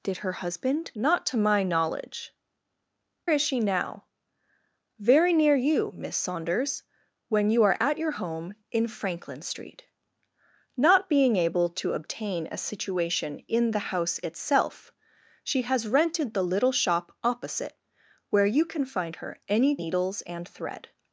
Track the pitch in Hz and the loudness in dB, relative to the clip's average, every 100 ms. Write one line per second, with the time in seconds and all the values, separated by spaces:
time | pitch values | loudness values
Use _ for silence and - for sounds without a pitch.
0 | - 185 196 175 175 170 254 294 330 214 | -6 -4 -6 -4 -6 -4 -2 -2 -4 -2
1 | 254 349 - 233 208 208 190 165 160 50 | 0 0 0 0 2 2 2 0 0 -4
2 | - - - _ _ _ _ _ _ _ | -8 -14 -14 _ _ _ _ _ _ _
3 | _ _ - 294 - 254 208 185 - - | _ _ -2 0 0 0 0 0 -4 -8
4 | _ _ _ _ _ _ _ _ _ _ | _ _ _ _ _ _ _ _ _ _
5 | 208 285 349 330 302 285 262 302 160 170 | 4 4 4 4 4 4 2 0 -2 -6
6 | 160 - - 175 165 190 285 - _ _ | -8 -6 -4 -4 -2 -2 -2 -6 _ _
7 | _ _ _ 214 208 233 208 - 262 311 | _ _ _ 2 4 4 4 4 0 0
8 | 320 254 180 160 170 202 _ 226 226 - | -4 -4 -6 -6 -8 -12 _ -2 -2 -2
9 | 190 170 - 139 - - - - _ _ | -6 -6 -8 -10 -10 -10 -10 -16 _ _
10 | _ _ _ _ _ _ _ - 294 381 | _ _ _ _ _ _ _ 2 6 6
11 | - 285 262 208 170 175 175 175 175 165 | 4 4 6 4 2 2 0 0 -4 -4
12 | - - 214 175 160 - - 202 - 180 | -6 -8 -4 -4 -4 -8 -8 -8 -4 -2
13 | 170 - 151 147 _ 226 233 208 - 180 | 0 -2 -4 -8 _ 0 2 0 -2 -2
14 | 170 - 165 - - 277 - - - _ | -2 -4 -8 -8 0 2 2 -6 -20 _
15 | _ _ _ _ - 262 226 262 220 254 | _ _ _ _ -4 -2 0 -2 2 2
16 | 330 330 262 208 180 190 254 254 - 175 | 2 0 -2 0 0 2 2 2 0 0
17 | - _ 240 240 147 - - _ _ _ | -2 _ -2 -2 -8 -8 -8 _ _ _
18 | _ _ _ 202 202 247 330 330 262 196 | _ _ _ 2 4 4 0 -2 -2 -2
19 | 170 170 - - - 214 277 285 165 180 | -4 -6 -10 -12 0 2 4 2 0 0
20 | 185 202 - 170 175 - 165 - - _ | 0 -4 -8 -8 -8 -8 -8 -8 -14 _
21 | _ | _